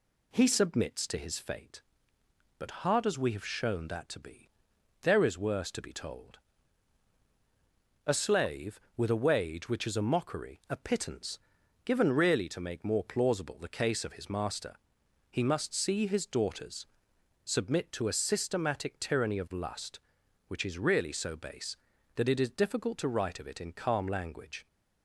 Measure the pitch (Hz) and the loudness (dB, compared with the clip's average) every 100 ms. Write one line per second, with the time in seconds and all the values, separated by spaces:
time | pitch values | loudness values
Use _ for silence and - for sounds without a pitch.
0 | _ _ _ - 247 - 185 123 95 - | _ _ _ 4 6 6 4 4 2 0
1 | - 87 87 - - - - - _ _ | -4 -4 -4 -8 -6 -8 -8 -20 _ _
2 | _ _ _ _ _ _ - - 170 226 | _ _ _ _ _ _ -12 -4 2 2
3 | 220 139 127 104 - - 120 92 82 85 | 2 0 0 0 -6 -2 -2 -2 -4 -8
4 | - - - - _ _ _ _ _ _ | -8 -14 -14 -20 _ _ _ _ _ _
5 | 165 208 143 82 104 101 85 - - - | 4 6 4 2 0 0 -2 -8 -10 -10
6 | 82 62 64 - _ _ _ _ _ _ | -10 -10 -16 -20 _ _ _ _ _ _
7 | _ _ _ _ _ _ _ _ _ _ | _ _ _ _ _ _ _ _ _ _
8 | - 143 - 202 107 69 90 - _ - | 0 0 4 4 4 -2 -8 -10 _ -2
9 | 113 113 139 135 85 82 - 117 117 104 | 2 4 4 4 2 -4 -4 -2 0 0
10 | 107 170 - - 62 67 _ 135 - 233 | 2 2 0 -10 -10 -14 _ -8 -2 -2
11 | - 67 - - _ _ _ _ - 254 | -2 -8 -10 -12 _ _ _ _ -2 4
12 | 185 127 175 143 85 - 87 87 104 107 | 6 6 6 4 0 -6 -6 -4 0 0
13 | - 120 127 104 87 - 85 - 117 110 | 2 2 4 2 -4 -10 -12 -2 0 0
14 | - - - 101 104 - - - _ _ | -6 -10 -6 -2 -2 -4 -10 -14 _ _
15 | _ _ _ - 123 151 - - - 202 | _ _ _ -2 0 0 -2 -2 0 0
16 | 208 196 - 123 101 - - - - _ | 2 0 0 2 2 0 -12 -12 -16 _
17 | _ _ _ _ - - 95 160 - - | _ _ _ _ -2 -2 2 0 0 -2
18 | 113 - - 208 - 185 156 143 - _ | 0 0 0 0 0 0 0 -2 -6 _
19 | - 143 113 101 87 90 87 - - - | 0 2 2 0 -2 -4 -6 -6 -12 -14
20 | _ _ _ _ _ 92 101 85 127 185 | _ _ _ _ _ -6 -4 -2 2 2
21 | 82 - 87 78 65 - - - _ _ | 0 -6 -6 -8 -10 -10 -12 -12 _ _
22 | _ - 123 131 127 - 196 240 233 - | _ 0 2 4 2 2 0 0 -4 -2
23 | 143 113 95 - 71 - 87 - - 113 | 0 0 0 -4 -12 -10 -10 -4 2 2
24 | 95 98 85 76 - - - _ _ _ | 2 -2 -4 -10 -14 -16 -16 _ _ _